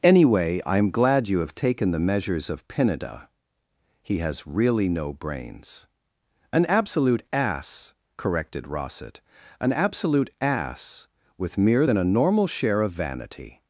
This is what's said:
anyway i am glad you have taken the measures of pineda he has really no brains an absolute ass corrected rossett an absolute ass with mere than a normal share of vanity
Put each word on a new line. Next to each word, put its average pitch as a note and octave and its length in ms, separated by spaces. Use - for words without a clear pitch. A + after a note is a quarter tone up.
anyway A2 640
i G2 120
am G#2 140
glad B2 360
you F#2+ 120
have D#2+ 140
taken B2 380
the E2 80
measures F#2 500
of D#2+ 180
pineda D2+ 600
he F#2 180
has D#2 260
really G#2 420
no D#2+ 240
brains B1+ 760
an E3 120
absolute D#3+ 580
ass G2+ 600
corrected D#2+ 500
rossett C#2 540
an B2+ 120
absolute D#3 580
ass G#2 680
with F2+ 200
mere A#2 280
than C#3 140
a F#2 80
normal D#3 420
share G#2+ 360
of G#2 100
vanity C2 800